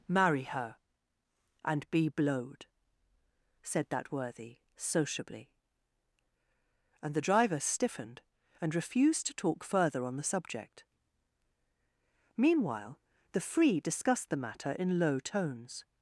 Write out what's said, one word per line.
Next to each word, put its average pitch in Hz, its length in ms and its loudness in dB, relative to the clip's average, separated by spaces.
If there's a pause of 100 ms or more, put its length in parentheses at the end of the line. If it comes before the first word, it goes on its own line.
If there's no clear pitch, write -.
"Marry 180 360 4
her, 120 340 -8 (840)
and 147 280 -2
be 165 180 2
blowed," 139 560 -2 (960)
said - 280 -2
that - 220 -4
worthy, 123 480 -8 (160)
sociably; - 800 -4 (1500)
and 147 120 -6
the 151 80 0
driver 190 380 2
stiffened 123 640 -4 (380)
and 160 140 -2
refused 254 520 2
to - 80 -6
talk - 300 -2
further 156 400 2
on 127 120 -4
the 147 80 -6
subject. - 600 -6 (1500)
Meanwhile 170 640 2 (320)
the 190 80 0
free 262 400 4
discussed - 500 -2
the 156 60 0
matter 131 360 -4
in 185 280 0
low 143 200 4
tones. 135 640 -6 (180)